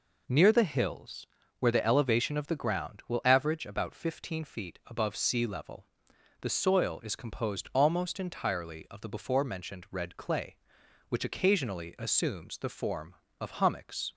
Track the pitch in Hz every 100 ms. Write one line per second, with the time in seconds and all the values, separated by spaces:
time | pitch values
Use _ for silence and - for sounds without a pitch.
0 | _ _ - 131 196 226 180 131 95 -
1 | - - - _ _ _ 120 113 110 135
2 | 127 117 - 147 143 156 117 95 78 -
3 | - 120 127 131 151 160 - 104 87 -
4 | 165 - - 160 160 - 90 - - 113
5 | 107 - - 123 117 90 - - _ _
6 | _ _ _ _ 127 - 190 190 104 82
7 | 107 - 113 - 113 98 - 131 147 170
8 | 180 - 185 - 110 92 82 80 - 117
9 | 110 104 - 131 139 92 - 95 - 95
10 | 87 - - 147 78 _ _ _ _ _
11 | _ 120 123 - 185 196 127 90 82 -
12 | 120 - 160 92 82 - 127 - 113 87
13 | 80 - _ _ 107 - 190 - - -
14 | -